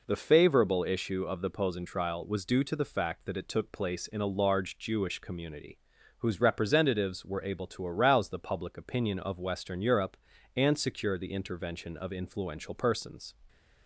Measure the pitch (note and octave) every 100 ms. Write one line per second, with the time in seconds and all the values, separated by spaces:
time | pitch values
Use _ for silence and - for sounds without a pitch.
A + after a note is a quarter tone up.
0 | - G2+ - D#3+ F3 C#3 G2 F#2 E2+ F#2
1 | - F#2+ E2+ F2+ F#2 G2 G2 F2+ F2+ F#2+
2 | E2+ E2+ - G#2 - B2+ C#3 D3 D3 -
3 | E2+ - - F#2 - A2 - - F#2+ F2+
4 | - G#2+ G2+ G2 G2 G2 F#2 - - A2
5 | F#2 - - F2 E2+ D2+ - - _ _
6 | - _ A#2 F#2+ A#2 - G#2 D3+ D3+ G#2
7 | G2 F#2 - F#2+ F#2+ F2+ F#2 - F2+ F2
8 | B2+ C3 G2 - - F#2 E2+ - - B2+
9 | A2+ F#2 F2 F2+ F#2 F2 - F2+ A2 A#2
10 | F#2+ - _ - - - C#3 D3 B2+ -
11 | G#2 F#2 F2+ G2 F#2+ F2 F2 F2 F2 D#2
12 | F#2 F#2 F2+ - F#2 D2+ - - A#2+ A2+
13 | - - - - - _ _ _